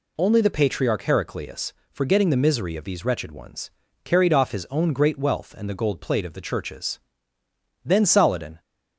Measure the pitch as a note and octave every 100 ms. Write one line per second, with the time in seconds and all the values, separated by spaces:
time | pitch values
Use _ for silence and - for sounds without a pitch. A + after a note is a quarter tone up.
0 | _ - F#3+ A3+ G#3 - C#3 - B2+ G#2+
1 | - C3 F2+ F2 C#2+ - - _ _ -
2 | C3+ G3 F#3+ B2+ D3 C3 F2+ D#2+ D#2+ F2
3 | G#2+ A#2+ D#2+ D2 A#1 - - _ _ _
4 | - F3+ F3+ D3 C3 G2+ - C#3+ E3+ B2+
5 | D3+ D3 C#3 F2+ - - G2+ G2 A2 F#2
6 | - B2+ F2 F2 - A2+ - C2 - -
7 | _ _ _ _ _ _ _ _ A#2+ G3+
8 | G#3 G#3 D3+ F2 D#2+ D#2 _ _ _